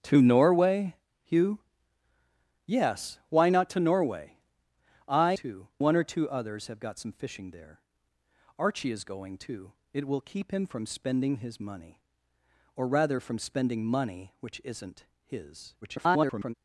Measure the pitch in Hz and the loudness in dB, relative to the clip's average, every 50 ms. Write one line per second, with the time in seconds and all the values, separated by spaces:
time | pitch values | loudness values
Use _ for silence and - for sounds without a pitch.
0 | - - 147 147 127 123 120 123 143 175 180 170 180 185 190 202 202 180 - _ | 0 6 6 8 8 10 8 8 8 8 6 6 4 4 2 0 -2 -6 -8 _
1 | _ _ _ _ _ _ 165 170 175 196 214 - _ _ _ _ _ _ _ _ | _ _ _ _ _ _ 2 2 4 2 0 -6 _ _ _ _ _ _ _ _
2 | _ _ _ _ _ _ _ _ _ _ _ _ _ - 208 254 185 123 101 - | _ _ _ _ _ _ _ _ _ _ _ _ _ -2 0 0 2 0 -2 -4
3 | - - - _ _ _ 156 156 170 175 180 180 185 _ - 190 175 160 175 190 | -10 -14 -14 _ _ _ 4 4 6 6 4 2 2 _ -2 0 2 2 2 2
4 | 175 123 98 80 73 - _ _ _ _ _ _ _ _ _ _ _ _ _ _ | 0 -2 -4 -8 -12 -16 _ _ _ _ _ _ _ _ _ _ _ _ _ _
5 | _ - 139 151 165 175 190 190 - 131 101 92 98 _ _ _ 139 151 160 170 | _ 0 2 2 4 4 2 -2 -4 -10 -12 -12 -16 _ _ _ 2 4 4 4
6 | 160 - - 175 156 - 139 127 117 110 104 104 - - 110 107 - 110 101 - | 2 0 -2 -4 -4 -2 -4 -6 -6 -6 -10 -10 -10 -12 -12 -10 -10 -10 -10 -10
7 | - 110 101 _ - 131 - - 95 92 85 85 80 76 80 _ _ _ _ _ | -12 -12 -10 _ -12 -12 -10 -12 -14 -14 -14 -16 -20 -20 -20 _ _ _ _ _
8 | _ _ _ _ _ _ _ _ _ _ _ - 160 202 - - - 135 110 101 | _ _ _ _ _ _ _ _ _ _ _ -2 -2 -2 -2 -2 -4 -4 -6 -6
9 | - - 98 95 95 95 95 92 - - 127 101 95 104 _ _ _ _ - 143 | -8 -12 -12 -12 -10 -12 -12 -14 -10 -12 -12 -12 -12 -18 _ _ _ _ -8 -6
10 | 143 135 139 135 _ - - 196 196 - - 196 196 - - 120 110 - - - | -4 -2 -4 -4 _ -8 -10 -10 -8 -4 -4 -4 -4 -4 -6 -8 -8 -8 -10 -8
11 | _ 131 131 131 131 139 143 110 120 120 113 - 101 101 101 90 82 85 - _ | _ -2 0 0 0 0 -2 -4 -6 -12 -12 -12 -12 -12 -12 -14 -16 -20 -20 _
12 | _ _ _ _ _ _ _ _ _ _ _ _ _ _ _ - 131 123 135 147 | _ _ _ _ _ _ _ _ _ _ _ _ _ _ _ -6 -2 0 2 2
13 | 156 147 139 123 - - 120 110 - - _ 139 127 123 120 113 110 113 123 135 | 2 2 0 -4 -4 -4 -6 -6 -6 -6 _ -2 -2 0 -2 -2 -2 -2 -2 -2
14 | 135 107 90 90 92 92 _ _ - 113 - - - 135 117 - 104 92 90 - | -2 -4 -8 -12 -16 -20 _ _ -14 -14 -14 -12 -12 -12 -12 -12 -12 -14 -16 -18
15 | _ _ _ _ _ _ 139 107 78 71 78 - - - _ _ 110 - - - | _ _ _ _ _ _ -12 -12 -12 -14 -18 -20 -20 -20 _ _ -18 -14 -12 0
16 | - 170 180 151 156 135 127 104 101 123 117 _ | 2 2 4 4 2 0 -2 -4 -6 -8 -8 _